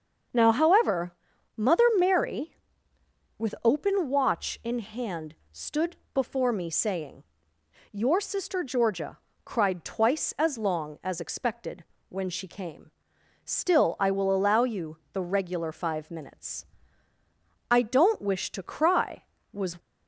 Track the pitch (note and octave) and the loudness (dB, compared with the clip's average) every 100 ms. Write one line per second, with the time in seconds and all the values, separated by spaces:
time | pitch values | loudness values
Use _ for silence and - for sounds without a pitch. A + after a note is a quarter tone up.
0 | _ _ _ A#3+ A3+ A3+ D#4 G4 E4 F3 | _ _ _ 4 4 4 4 6 4 0
1 | F3 _ _ _ _ - G#3+ E4+ A#4+ G#4 | -4 _ _ _ _ -2 2 4 4 4
2 | F4+ F4+ F#3 G3 D#4+ _ _ _ _ _ | 4 2 0 -4 -8 _ _ _ _ _
3 | _ _ _ _ A3 - A#3 D4 G4+ G4 | _ _ _ _ -6 0 2 2 0 0
4 | C#4+ C#4 B3+ E3+ - - A#3 A#3+ G3 A3 | 0 2 2 0 -4 -8 -6 -6 -6 -8
5 | A#3 E3+ D#3 - _ - - D4 E4+ - | -6 -6 -8 -14 _ -8 -4 -2 -2 -4
6 | _ - - C4+ B3 G#3+ E3+ - A3 F3+ | _ -4 -2 0 0 0 -2 -2 -2 -2
7 | D3 F2 _ _ _ _ _ _ _ G3+ | -6 -14 _ _ _ _ _ _ _ -2
8 | A#3+ F4+ - G4 - F#4 C#4+ B3+ A3+ F3 | 0 0 0 -4 -4 -4 -2 0 0 0
9 | D3 D3+ _ _ - - G3 F#3 - - | -10 -10 _ _ -6 0 0 0 -8 0
10 | A3 D4+ - - D#4+ B3 G#3 F3 D3+ D3 | 2 2 -4 0 -2 0 -2 -2 -4 -6
11 | F#3+ E3+ - - A#3+ - D#3+ E3 - _ | -6 -6 -6 -2 -4 -4 -10 -10 -16 _
12 | _ F#3 F#3 - F3+ - F3+ D#3 D#3 _ | _ -4 -4 -6 -10 -10 -10 -10 -20 _
13 | _ _ _ _ - - - E4 F#3 - | _ _ _ _ -2 -2 4 4 4 2
14 | G3 G3 G3 F#3+ G3+ G#3+ B3 G#3+ D#3+ D#3 | 0 2 2 2 4 2 2 -2 -6 -10
15 | _ G3 F3 G3 F3+ F3+ D#3+ - E3+ D#3 | _ -6 -2 -2 -2 -4 -4 -4 -4 -4
16 | D3+ E3 C#3+ - - - - _ _ _ | -6 -10 -10 -12 -8 -8 -10 _ _ _
17 | _ _ _ _ _ _ _ B3 A#3+ B3+ | _ _ _ _ _ _ _ 0 2 4
18 | F#4 - G3+ F#3+ - - - - D#4+ E4+ | 4 2 -2 -4 -4 -8 -12 0 2 2
19 | - - _ _ _ G3+ F#3 E3+ _ _ | -2 -8 _ _ _ -8 -6 -8 _ _